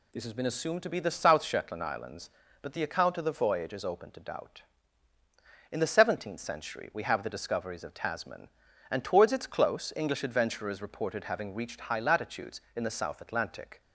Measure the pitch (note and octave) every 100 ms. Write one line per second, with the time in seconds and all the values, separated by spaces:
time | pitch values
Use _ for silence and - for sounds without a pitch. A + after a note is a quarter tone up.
0 | _ A2 A#2 A2 B2+ - E3 F3 F3 F3
1 | E3+ - E3+ D#3+ - G#2 - E2+ D#2+ B1
2 | B1 D#2+ - _ _ _ C#3 E3 D3+ -
3 | F3+ F3 D#3+ C#3+ A2+ F2+ E2 G2+ F#2+ -
4 | - - D#2+ E2 - - - _ _ _
5 | _ _ _ _ - - _ - D#3+ -
6 | A3 E3+ G#2+ E2 - D#2 - - - G#2+
7 | A2 A2+ G#2 G2 - F#2+ F#2 F2 E2 -
8 | F#2+ E2+ - G1+ - _ _ _ - C3
9 | - F#3 G#3+ C4 - - G2+ A#2 - -
10 | D#3 C#3 C3+ A#2+ A2+ - G#2 F#2+ G#2 -
11 | G#2 G#2 F#2+ G2+ G#2 G2 A#2 - - A2+
12 | A#2+ E3 - - C2 - _ - A#2 -
13 | E2+ - - A2+ G#2 - - - _